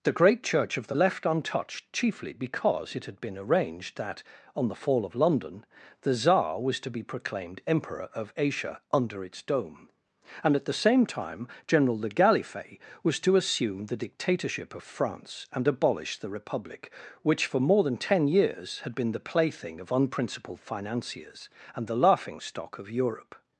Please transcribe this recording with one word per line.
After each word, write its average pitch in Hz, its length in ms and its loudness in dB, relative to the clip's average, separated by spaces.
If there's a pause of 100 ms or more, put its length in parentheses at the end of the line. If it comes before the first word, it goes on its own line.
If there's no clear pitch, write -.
The 131 160 0
great 214 220 8
church - 360 0
of 123 100 -6
the - 100 -6
left 180 300 2
untouched - 640 -2
chiefly - 400 -2
because 113 640 -2
it - 100 -6
had 98 160 -12
been 98 160 -6
arranged 98 640 -2
that, 104 240 -8 (340)
on 127 120 2
the 95 100 -6
fall 127 260 2
of 90 100 -10
London, 120 520 0 (340)
the 135 140 2
Tsar 117 440 2
was 123 220 -2
to 131 100 -10
be 117 120 -6
proclaimed 92 640 -8
Emperor 92 480 -2
of 107 220 -8
Asia 143 440 -4 (120)
under 110 320 0
its - 180 -14
dome, 101 480 -4 (500)
and 170 140 4
at - 120 0
the - 140 -4
same 240 240 6
time 92 440 -8 (180)
General 131 320 4
le 107 120 -4
Gallifet 147 680 2 (240)
was 160 160 2
to 185 160 4
assume 107 520 0
the 117 180 -4
Dictatorship - 680 -4
of - 120 -14
France - 680 -6
and 127 160 0
abolish 127 520 2
the 104 100 -8
Republic, - 640 -10 (300)
which - 240 2
for 139 120 -2
more 175 240 4
than 131 140 0
ten 156 320 4
years 113 580 0
had 117 80 -8
been 117 160 0
the 107 160 -6
plaything 104 540 -2
of 92 100 -10
unprincipled 127 680 -2
financiers, 104 880 -8 (260)
and 110 140 -6
the 113 100 -2
laughing 156 400 4
stock - 400 -10
of 98 100 -12
Europe. 120 460 -4 (240)